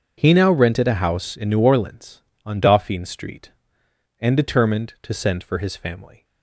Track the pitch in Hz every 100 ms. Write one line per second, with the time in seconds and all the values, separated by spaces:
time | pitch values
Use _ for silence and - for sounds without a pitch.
0 | _ _ 151 175 190 160 120 117 123 101
1 | 95 90 - - 104 107 120 131 87 -
2 | - - _ _ 107 101 98 104 - 92
3 | 87 - - - - _ _ _ _ _
4 | _ _ 113 135 147 131 113 107 113 -
5 | - 110 104 90 - 90 98 - 90 87
6 | 92 - _ _